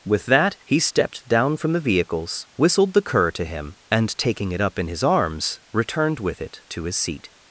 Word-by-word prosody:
With 105 Hz, 0 st, -1 dB
that, 150 Hz, +11 st, +4 dB
he 145 Hz, -, +2 dB
stepped 140 Hz, -3 st, +1 dB
down 130 Hz, +7 st, +2 dB
from 155 Hz, +1 st, -2 dB
the 175 Hz, -, +1 dB
vehicles, 90 Hz, -, -2 dB
whistled 180 Hz, +6 st, +4 dB
the 205 Hz, -, +5 dB
cur 85 Hz, -, +1 dB
to 90 Hz, -, -6 dB
him, 75 Hz, -3 st, -10 dB
and 110 Hz, -1 st, +1 dB
taking 100 Hz, -5 st, -2 dB
it 90 Hz, -, -4 dB
up 100 Hz, -2 st, -1 dB
in 90 Hz, -, -3 dB
his 85 Hz, -1 st, -5 dB
arms, 80 Hz, -1 st, +1 dB
returned 155 Hz, +7 st, -1 dB
with 90 Hz, -5 st, -5 dB
it -, -, -11 dB
to 85 Hz, -, -8 dB
his 90 Hz, +5 st, -1 dB
seat. 80 Hz, -5 st, 0 dB
110 Hz, 210 wpm, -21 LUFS, -, -, the